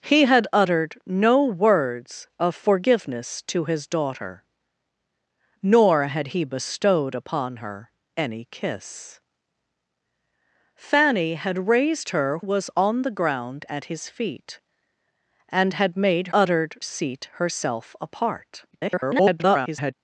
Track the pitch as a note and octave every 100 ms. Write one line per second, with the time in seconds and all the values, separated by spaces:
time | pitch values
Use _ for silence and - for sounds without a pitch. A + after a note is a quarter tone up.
0 | - D4 B3+ B3+ G#3+ G3+ F3+ E3 D#3+ -
1 | - F#3 A3 C4 C#4 E3+ A3 F#3 C3 A#2+
2 | B2 - - - F3 - - F#3+ F#3+ A#3
3 | - B2 B2 - - F3+ D#3 D#3 C#3+ E3
4 | C#3+ B2+ F#2+ F#2 _ _ _ _ _ _
5 | _ _ _ _ _ _ F#3+ A#3 G#3 D#3
6 | C#3 D3+ C#3+ F#3 D3 C3 - - G#3 F3
7 | C3+ B2 - D#3 B2+ A#2+ A2 G2+ A#2+ _
8 | _ - C#3 A2 A#2 - F#3 G#2 - -
9 | - - _ _ _ _ _ _ _ _
10 | _ _ _ _ _ _ _ _ - D4
11 | D4+ A3 D#3+ D#3+ G3 F#3 F#3 A#3 D4 D#4+
12 | - E3+ C#3 D#3+ G3 G3+ - - G3+ A#3+
13 | C4 G3 E3 C3+ B2 C#3 - D3 - D#3+
14 | - - A3 A#2+ - - _ _ _ _
15 | _ _ _ _ _ F3+ F#3+ D#3+ G3 F3
16 | G3 E3+ F#3 G3+ F#3 E3+ D#3 - - -
17 | D3 B2+ - - F3 - C#3+ A#2 - -
18 | D3 - A#3 A#2+ - - _ _ F#3+ -
19 | C3 B3 F#3 E3 F3+ F3+ B2+ D3+ C#3+ -